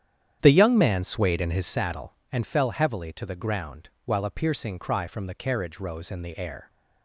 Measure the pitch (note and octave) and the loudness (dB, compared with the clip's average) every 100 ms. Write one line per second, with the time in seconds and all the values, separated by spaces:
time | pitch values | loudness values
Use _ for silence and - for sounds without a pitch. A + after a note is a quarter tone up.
0 | _ _ _ _ D3 D3 A3 A#3+ C3+ F#2+ | _ _ _ _ 6 8 6 6 4 4
1 | F2+ - G2 E2+ F2 F2 F2 C3 F#2 D2 | 0 0 2 2 0 0 0 -2 -2 -6
2 | B1+ _ _ B2+ A2 D3+ C3 - D#3 G#2+ | -12 _ _ -6 -2 0 0 0 0 0
3 | E2 - F#2 F#2 A2 G#2 D#2+ C2 - _ | -8 -8 -8 -6 -4 -4 -4 -12 -20 _
4 | - G2+ G2+ - D#3+ D3 A2+ F2+ - A2 | -4 -2 -2 -2 -2 -2 -6 -8 -4 -4
5 | F2 - F#2+ F2+ C3+ B2 F2 - F#2+ E2 | -4 -6 -8 -6 -4 -2 -4 -6 -8 -6
6 | E2+ F2+ E2+ E2 F2 - - _ _ _ | -8 -8 -8 -6 -8 -8 -16 _ _ _